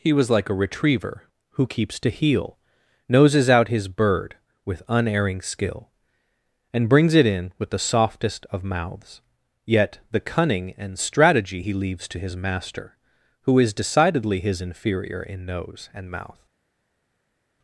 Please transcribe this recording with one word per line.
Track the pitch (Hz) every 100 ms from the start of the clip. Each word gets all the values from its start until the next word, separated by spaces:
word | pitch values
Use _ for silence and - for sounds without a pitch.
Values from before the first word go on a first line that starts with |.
He | 165
was | 143 117
like | 110 -
a | 95
retriever, | 98 - 151 120 - - _ _ _
who | - 131
keeps | - 110 -
to | 123
heel, | - 156 113 - _ _ _ _ _ -
noses | 127 147 143 127
out | 123 110
his | 117 95
bird | 92 107 90 - - _ _
with | - 90 -
unerring | 117 117 104 101 92
skill, | - - 92 - - _ _ _ _ _ _ _ _
and | 120 113
brings | 139 165
it | 160 117
in | 95 92 _
with | 107
the | 101 -
softest | 117 110 - 110 - -
of | 98
mouths; | 95 90 85 - - - _ _ _ _ -
yet | 110 101 - _
the | 104
cunning | - - 165 95 92 -
and | 101 92
strategy | - - 156 143 95 92
he | 98
leaves | 98 95 92 -
to | 85
his | 95 90
master, | 95 92 - - - _ _ _ _ _
who | - 127
is | 120
decidedly | 104 104 - 170 156 110 95
his | 101 90
inferior | 90 85 117 92 98 90
in | - 98 92
nose | 90 82 - -
and | 101 92
mouth. | 87 - - _ _ _ _ _ _ _ _ _ _ _ _